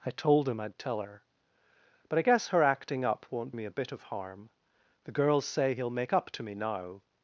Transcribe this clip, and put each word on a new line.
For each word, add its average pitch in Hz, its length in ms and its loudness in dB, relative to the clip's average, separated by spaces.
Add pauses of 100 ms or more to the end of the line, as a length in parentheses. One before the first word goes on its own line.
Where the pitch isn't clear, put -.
I - 40 -2
told 147 400 2
him 110 100 -4
I'd 107 200 -8
tell 117 220 -4
her. 101 200 -12 (880)
But 156 80 2
I 160 60 2
guess 247 240 4
her 175 160 6
acting 135 420 2
up 110 240 0
won't 127 240 -6
me 113 100 -6
a 104 80 -8
bit 131 200 -4
of 135 120 -12
harm. 98 460 -10 (560)
The 131 60 -12
girls 143 340 2
say 135 280 0
he'll 123 160 -4
make 123 240 -2
up - 180 0
to - 120 -10
me 104 100 -8
now. 98 460 -6 (240)